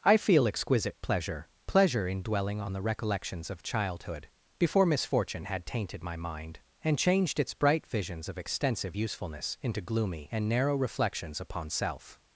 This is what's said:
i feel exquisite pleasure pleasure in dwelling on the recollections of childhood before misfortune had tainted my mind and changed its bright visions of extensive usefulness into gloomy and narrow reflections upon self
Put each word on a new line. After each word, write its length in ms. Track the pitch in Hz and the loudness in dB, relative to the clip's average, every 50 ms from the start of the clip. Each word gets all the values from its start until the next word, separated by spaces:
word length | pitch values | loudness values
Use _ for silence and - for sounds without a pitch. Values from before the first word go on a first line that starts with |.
| - | 8
i 140 | 185 220 | 6 6
feel 300 | 214 - - 185 147 123 | 6 6 6 6 6 6
exquisite 520 | 110 - - - - 131 117 - 104 - _ - | 4 0 -2 0 2 2 2 2 -2 -6 _ -2
pleasure 440 | - 110 90 82 - 82 76 80 _ _ _ _ | 0 0 0 0 -2 -6 -6 -8 _ _ _ _
pleasure 400 | - - 190 196 170 117 113 92 | 2 4 4 4 6 4 0 0
in 160 | 90 95 95 90 | 0 -2 -2 -2
dwelling 360 | 110 107 101 98 101 101 104 | 0 0 0 0 -2 -2 -4
on 140 | 101 98 98 | -4 -4 -4
the 80 | 98 | -2
recollections 680 | 95 110 107 - - 107 104 95 - - 95 85 80 - | -2 -2 -2 -2 -2 -2 -2 -2 -4 -6 -8 -6 -6 -8
of 100 | 98 - - | -8 -8 -6
childhood 640 | - - 113 104 95 87 85 - - 82 76 - - _ _ _ _ _ | -4 -2 -2 -2 -2 -4 -6 -6 -6 -8 -8 -8 -14 _ _ _ _ _
before 280 | _ 175 156 - 196 190 | _ 0 4 6 6 6
misfortune 600 | 175 156 - - - - 120 95 - - - 98 | 6 4 2 0 2 2 2 2 0 -4 -8 -4
had 200 | - 101 92 - | -4 -4 -4 -4
tainted 380 | - - 117 104 - - 87 85 | -4 -4 -4 -4 -4 -6 -8 -6
my 120 | 87 85 | -6 -6
mind 440 | 82 85 82 80 78 80 80 80 - _ _ _ _ - | -4 -6 -6 -6 -6 -8 -10 -12 -14 _ _ _ _ 0
and 140 | 160 151 | 0 0
changed 420 | 139 - 180 185 190 190 156 - - | 2 2 2 4 4 2 0 0 -2
its 140 | 131 - - | -2 -2 -2
bright 320 | _ - 143 156 156 - | _ 2 2 2 2 -2
visions 420 | - - 107 92 85 87 82 80 | -2 -4 -2 -2 -2 -6 -6 -6
of 120 | - 85 90 | -8 -8 -8
extensive 580 | 85 - - - - 135 117 - - 90 78 | -6 -6 -4 -2 0 0 0 0 -4 -4 -2
usefulness 600 | 101 110 110 - - - 82 78 76 - - - _ | -2 -2 -2 -4 -6 -6 -6 -6 -6 -8 -8 -8 _
into 200 | - 123 98 - | -4 -4 -4 -4
gloomy 500 | 87 - 113 113 110 98 87 78 73 - | -4 -2 0 0 0 0 -2 -4 -6 -6
and 160 | 117 110 107 | -4 -2 0
narrow 300 | 107 113 123 135 143 143 | 0 2 2 2 2 2
reflections 640 | 139 131 120 - - 120 101 - - - 80 76 - | 0 -2 -2 0 0 0 0 0 -4 -8 -6 -8 -8
upon 300 | 92 _ - 90 78 78 | -8 _ -6 -6 -6 -4
self 500 | - - 104 87 73 - - - - _ _ _ _ | -4 -2 -2 -2 -2 -6 -12 -20 -20 _ _ _ _